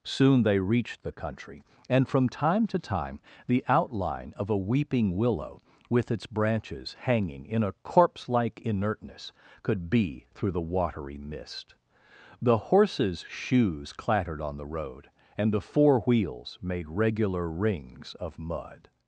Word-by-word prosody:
Soon 135 -2 +5
they 105 -3 +4
reached 110 +5 0
the - - -6
country, - - -11 0.3
and 130 0 +4
from 135 -3 +3
time 160 - +2
to 190 -2 -2
time 85 - -5 0.3
the 125 +1 +2
outline - - 0
of - - -5
a 110 - +2
weeping 115 -1 +1
willow, 115 +2 -1 0.3
with 120 -1 +2
its 115 -7 -3
branches 110 - -2
hanging 95 - -1
in 110 +5 0
a 95 -3 -1
corpse 175 - +3
like 120 -2 0
inertness, 105 -1 -4 0.3
could 85 -3 -3
be 90 - +1
through 100 - -2
the 90 - -2
watery 80 -5 -3
mist. 75 +1 -11 0.7
The 115 -3 +3
horses' 185 - +4
shoes 90 - +1
clattered 90 -9 -1
on 75 -1 -5
the 70 0 -10
road; 75 -3 -8 0.3
and 105 +1 +2
the 105 - +1
four 145 -4 +5
wheels 105 - 0
made 90 -2 -5
regular 100 -2 0
rings 80 - -4
of - - -8
mud. 80 0 -9
105 Hz, 150 wpm, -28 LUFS, 85-120 Hz, 0.7 s, Soon